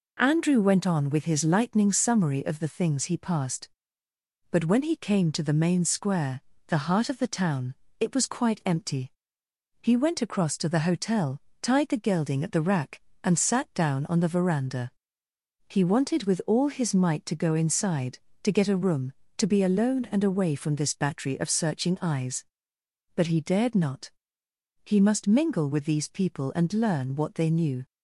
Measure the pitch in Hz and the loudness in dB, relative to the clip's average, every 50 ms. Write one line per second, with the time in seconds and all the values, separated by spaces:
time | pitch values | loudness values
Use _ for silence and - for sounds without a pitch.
0 | _ _ _ - 240 269 311 339 320 311 285 233 190 196 196 185 - 185 170 151 | _ _ _ 0 2 2 2 2 2 2 2 4 4 4 4 4 2 2 0 0
1 | 143 139 139 156 - 170 160 143 - 156 170 208 240 - - 214 208 202 190 - | 0 0 0 -2 0 0 -2 0 2 2 2 2 0 0 0 2 2 2 2 0
2 | - 240 240 220 180 147 135 139 - - 160 151 165 151 - - 185 165 147 135 | 0 2 2 2 2 2 0 -2 -2 -4 -4 -4 -6 -6 -4 -2 -2 -2 0 -2
3 | - - 175 - - - 175 151 135 131 - - - _ _ _ _ _ _ _ | -2 -4 -4 -6 -2 -4 -2 -2 -2 -4 -8 -10 -12 _ _ _ _ _ _ _
4 | _ _ _ _ _ _ _ _ _ _ - 170 170 160 196 254 285 320 320 - | _ _ _ _ _ _ _ _ _ _ -2 -2 2 2 2 2 2 0 -4 -4
5 | - - 214 196 180 160 143 - 156 156 147 151 160 170 180 180 170 - - - | 0 0 2 2 2 2 0 -2 -2 0 2 2 2 2 2 2 0 0 -2 -2
6 | - 202 196 180 147 135 131 139 _ - - - _ - 180 151 139 160 180 208 | -2 -2 0 0 -2 -2 -4 -8 _ -18 -20 -20 _ -2 -2 -2 0 0 0 0
7 | 233 - 269 - 254 - - - 185 165 143 131 127 127 135 _ - - - _ | 0 -2 -2 -4 -4 -4 -2 -2 -2 0 0 -2 -4 -6 -8 _ -20 -20 -4 _
8 | 226 220 - 269 - - - - 247 233 220 - _ 190 170 160 - - 143 131 | -4 -2 0 -2 -2 -2 -2 -2 0 0 0 0 _ -2 -2 -2 -2 -4 -6 -6
9 | 131 - _ _ _ _ _ _ _ _ _ _ _ _ _ _ - 233 240 240 | -6 -8 _ _ _ _ _ _ _ _ _ _ _ _ _ _ 2 2 2 4
10 | 269 320 339 - 247 - - 202 170 151 - - - 160 165 160 151 180 175 - | 4 0 0 -2 -4 -4 0 -2 -2 -2 -2 -2 -2 0 0 0 2 0 -2 -2
11 | - - 226 220 160 135 131 - _ - - _ - - 254 277 302 - 302 220 | -2 -2 0 0 0 -2 -4 -8 _ -20 -18 _ -2 0 2 2 2 0 -2 -2
12 | - 226 190 165 147 143 139 135 151 - - 165 151 185 202 175 135 - - - | 0 0 0 0 0 0 -2 -2 -2 0 -2 0 2 2 0 0 -2 -4 -10 -20
13 | _ - - _ - 190 175 - - - 233 254 294 _ _ - 170 147 139 135 | _ -20 -20 _ 0 0 2 2 2 0 0 -2 -2 _ _ 0 0 0 0 -2
14 | 147 - 175 170 175 165 170 180 180 180 160 143 135 131 131 127 120 120 _ _ | -2 0 0 0 0 2 0 0 0 2 0 0 -2 -4 -4 -6 -8 -8 _ _
15 | _ _ _ _ _ _ _ _ _ _ _ _ _ _ - 202 180 170 196 247 | _ _ _ _ _ _ _ _ _ _ _ _ _ _ 0 2 2 4 4 2
16 | 277 - 330 302 208 190 190 170 - - 214 240 277 294 277 - 254 208 - 185 | 2 0 -2 -2 0 0 -2 0 0 0 2 2 2 0 -2 -2 -2 0 2 2
17 | 180 175 151 151 _ - 170 151 180 165 156 160 165 160 - - - 196 165 139 | 2 2 0 -2 _ -6 -4 -2 0 0 2 2 0 0 0 -2 -2 -2 -2 -2
18 | 127 127 - - _ - - _ - 220 175 214 202 208 196 180 175 190 165 135 | -4 -6 -8 -12 _ -20 -20 _ -4 0 2 2 2 2 0 0 2 0 0 0
19 | 131 131 - _ - _ _ - 226 175 208 202 196 185 185 196 226 254 262 262 | -2 -6 -10 _ -20 _ _ -4 0 2 2 2 2 2 2 2 0 0 0 -2
20 | 240 - - 202 202 196 180 202 190 165 143 - - 156 151 143 151 143 - _ | -4 -2 -2 0 0 0 0 0 0 0 -2 -2 -2 -4 -2 -2 -2 -4 -2 _
21 | 151 143 151 - - 139 135 - - - - - 175 156 - - - 175 180 - | -2 -4 -4 -4 -6 -6 -4 -4 -4 -4 -2 -2 -2 -2 -4 -2 -2 -2 -2 -2
22 | 185 170 147 135 127 127 127 - - _ _ _ _ _ _ _ _ _ _ _ | -2 -2 -2 -2 -4 -6 -8 -10 -12 _ _ _ _ _ _ _ _ _ _ _
23 | _ _ _ - 175 170 165 160 151 - 185 202 233 254 - 196 160 139 135 - | _ _ _ -2 0 2 0 -2 0 0 0 0 0 2 2 0 0 0 -4 -8
24 | - - _ _ _ _ _ _ _ _ _ _ _ _ _ _ _ - 208 202 | -14 -20 _ _ _ _ _ _ _ _ _ _ _ _ _ _ _ 0 4 4
25 | 196 208 214 - - 202 208 269 320 330 240 175 151 139 143 151 143 160 151 151 | 4 4 2 0 2 2 2 4 2 0 0 0 -2 0 -2 -2 -2 0 -2 -2
26 | - - _ - 190 175 _ - 135 135 - 170 170 165 - 214 233 220 175 139 | -2 -6 _ -4 -4 -4 _ -4 -6 -4 0 0 0 0 0 0 0 0 0 -2
27 | 127 131 135 147 151 - - - 165 160 165 165 170 147 131 127 131 _ _ _ | -2 -4 -2 -4 -4 -4 -2 -2 0 0 2 0 0 0 -2 -4 -8 _ _ _